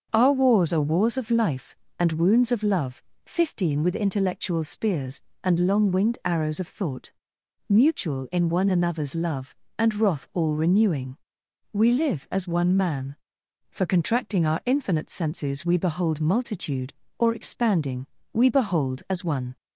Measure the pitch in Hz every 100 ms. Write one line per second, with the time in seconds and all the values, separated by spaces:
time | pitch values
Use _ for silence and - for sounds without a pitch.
0 | _ 220 254 269 262 220 165 160 147 165
1 | 220 254 226 233 202 131 - - - -
2 | 170 160 175 233 247 233 214 185 131 -
3 | _ - - - 330 - 170 143 165 165
4 | 202 202 190 - - 165 160 - 220 165
5 | 131 - - - 185 170 180 208 208 180
6 | 214 233 - 165 156 156 175 - 170 131
7 | - _ _ _ _ _ _ 208 285 -
8 | 170 135 131 180 170 170 196 180 175 165
9 | 143 165 170 139 135 _ - - 226 208
10 | 214 147 - 175 160 151 165 196 220 147
11 | 127 135 _ _ _ _ _ 202 226 247
12 | 311 156 - 190 180 170 175 190 185 139
13 | 135 143 _ _ _ _ _ - 180 180
14 | - 240 - 196 156 160 - 277 - 156
15 | - - 160 - 143 139 175 175 175 160
16 | 170 151 151 220 247 196 - 131 127 _
17 | - _ 226 226 - - 233 185 139 127
18 | 131 - _ - 254 269 208 175 135 131
19 | - 185 170 139 127 127 _